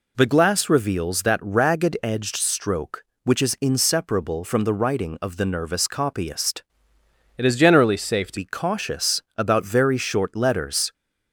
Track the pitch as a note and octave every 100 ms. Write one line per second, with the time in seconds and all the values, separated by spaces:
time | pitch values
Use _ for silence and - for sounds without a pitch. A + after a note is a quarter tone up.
0 | _ - B2+ D3 F3+ G3+ - D3 G#2 F#2
1 | E2+ F#2 A2+ A2 G2+ G#2 C#3+ E3 E3+ -
2 | A#2 A2 G#2 - - - - F2 C#2+ -
3 | _ _ A#2 B2 C3 - C#3 C3 - E3
4 | - G#2 E2 D#2+ F2+ A2+ G#2+ G2+ A#2+ C#3
5 | E2+ D#2+ G2+ F2 G2 F2 E2 F2 - -
6 | C#3+ - D#2+ - - - _ _ _ _
7 | _ _ _ - B2+ A#2+ E3 D#3+ A#2 G2
8 | - G#2+ F#2 - F2+ - E3+ G#3 - C#2+
9 | - - _ - A2 A2 G2+ A#2+ C3+ C3
10 | - G#2+ F#2+ G#2+ B2+ G#2+ C#2+ - - _
11 | _ _ _